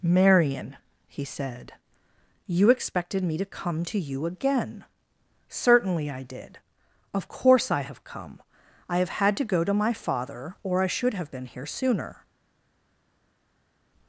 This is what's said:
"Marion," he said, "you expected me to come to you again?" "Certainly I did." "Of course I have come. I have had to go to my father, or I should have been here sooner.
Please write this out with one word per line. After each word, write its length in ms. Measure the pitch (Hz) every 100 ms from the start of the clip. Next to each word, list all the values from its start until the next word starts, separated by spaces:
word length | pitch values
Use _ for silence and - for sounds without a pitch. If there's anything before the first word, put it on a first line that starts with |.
"Marion," 720 | 170 180 190 190 147 135 113 - _ _ _
he 160 | -
said, 500 | 139 - 135 123 123 - _ _ _ _ _ _ -
"you 240 | 175 208
expected 520 | 247 - 180 170 190
me 140 | 180 156
to 80 |
come 400 | 196 - 180 156
to 140 | 175 208
you 260 | 143 135
again?" 580 | 165 180 269 277 123 107 - _ _ _ _ _ _
"Certainly 640 | - - 240 185 170 147
I 140 | 131
did." 340 | 131 127 - - _ _ _ _ _
"Of 140 | 196 -
course 420 | - 254 254 -
I 120 | 151
have 220 | 123 -
come. 380 | - - 85 58 _ _ _ _ -
I 80 | 175
have 120 | 180
had 280 | - 202 202
to 80 |
go 180 | 226 175
to 120 | 170
my 180 | 202 214
father, 640 | 226 - 127 123 117 143 -
or 180 | 190 180
I 60 | 185
should 260 | - 247
have 180 | 208 156
been 160 | 127 127
here 200 | 135 131
sooner. 520 | - 262 196 92 - _ _ _ _ _ _ _ _ _ _ _ _ _ _ _ _ _ _